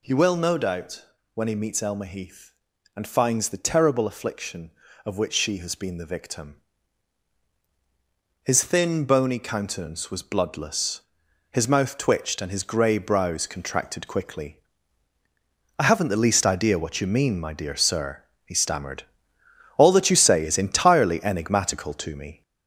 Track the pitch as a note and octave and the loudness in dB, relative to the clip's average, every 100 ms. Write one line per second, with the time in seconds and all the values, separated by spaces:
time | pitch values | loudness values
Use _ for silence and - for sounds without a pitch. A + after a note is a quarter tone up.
0 | - C3 F3+ F3 E3 E3+ A2 F2+ - - | 0 4 4 4 0 0 0 -2 -8 -16
1 | _ _ _ - A2+ G#2+ G#2+ - G#2+ G2+ | _ _ _ -6 -4 -2 -4 -4 -4 -6
2 | F#2+ F#2+ F2+ - - _ _ _ _ - | -8 -10 -12 -16 -20 _ _ _ _ -12
3 | G#2+ - A#2 A2+ G#2 - - E3 D#3+ B2 | -2 0 2 0 -4 -4 0 4 4 2
4 | G#2+ - A#2+ - - F2 E2 _ - - | -2 -4 -8 -8 -12 -12 -14 _ -20 -12
5 | - G2 G#2+ - - G2 E2+ - F#2+ F2 | -8 -4 -2 -2 -2 -4 -6 -8 -6 -8
6 | E2 E2+ - - D2 C#2 _ _ _ _ | -6 -8 -8 -14 -14 -18 _ _ _ _
7 | _ _ _ _ _ _ _ _ _ _ | _ _ _ _ _ _ _ _ _ _
8 | _ _ _ _ - B2+ - F3 E3+ E3 | _ _ _ _ 0 0 2 0 2 0
9 | C3+ C3+ C3 B2 - G#2+ G2+ - D#2+ D#2+ | 2 2 2 -4 -4 -6 -4 -6 -8 -10
10 | - F#2 - G2+ E2+ - D2+ - - - | -10 -10 -4 -2 -2 -4 -8 -6 -6 -6
11 | _ _ _ _ _ - A2+ C#3 C3 - | _ _ _ _ _ -2 2 2 2 -2
12 | - A#2 - - F#2 G2 - A2 A2+ G#2+ | 0 0 -2 -8 -6 -8 -4 0 2 0
13 | F#2+ G#2 F2+ D#2+ - F#2+ - - - - | 0 0 0 -4 -8 -8 -4 -4 -4 -12
14 | - - - - D2 - _ _ _ _ | -4 -6 -4 -10 -12 -14 _ _ _ _
15 | _ _ _ _ _ _ _ - C3+ - | _ _ _ _ _ _ _ -2 2 4
16 | D#3 G#2 A#2 - G2+ F#2 A2 F2+ D#2+ - | 2 2 4 4 2 2 2 2 -2 -4
17 | F#2+ A2+ C#3 F#2 D#2 D#2 D2 C#2 - E2+ | -2 0 0 -2 -6 -8 -8 -2 0 0
18 | C#2 C#2 _ _ _ F#2 - D2+ C#2 C2+ | -6 -10 _ _ _ -4 -2 -4 -6 -12
19 | - _ _ _ _ _ - - D#3 F#3 | -16 _ _ _ _ _ -8 6 8 8
20 | - F3+ - F2 D#2 - G2 - F3+ E3+ | 4 4 6 4 2 -2 0 4 6 6
21 | G2 E2+ G#2 F2+ D#2+ G2+ F#2+ - D2+ D2 | 4 0 -2 -2 0 0 0 -6 -10 -10
22 | - C#2+ D2 D#2+ _ _ | -10 -10 -14 -18 _ _